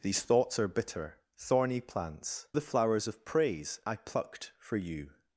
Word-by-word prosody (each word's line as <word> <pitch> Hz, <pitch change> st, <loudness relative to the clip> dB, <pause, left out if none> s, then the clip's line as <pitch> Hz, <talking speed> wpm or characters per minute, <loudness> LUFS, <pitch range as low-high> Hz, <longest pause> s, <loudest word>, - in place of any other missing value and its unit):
These 95 Hz, 0 st, +2 dB
thoughts 120 Hz, +2 st, +5 dB
are 110 Hz, -3 st, +3 dB
bitter, 90 Hz, -, -4 dB, 0.2 s
thorny 130 Hz, -1 st, +3 dB
plants, 85 Hz, -10 st, -6 dB
the 150 Hz, -, +1 dB
flowers 110 Hz, -6 st, +3 dB
of 110 Hz, 0 st, -8 dB
praise 85 Hz, -, +1 dB
I -, -, -2 dB
plucked -, -, -5 dB
for 110 Hz, -, -3 dB
you. 80 Hz, -7 st, -6 dB
110 Hz, 155 wpm, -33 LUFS, 85-125 Hz, 0.2 s, thoughts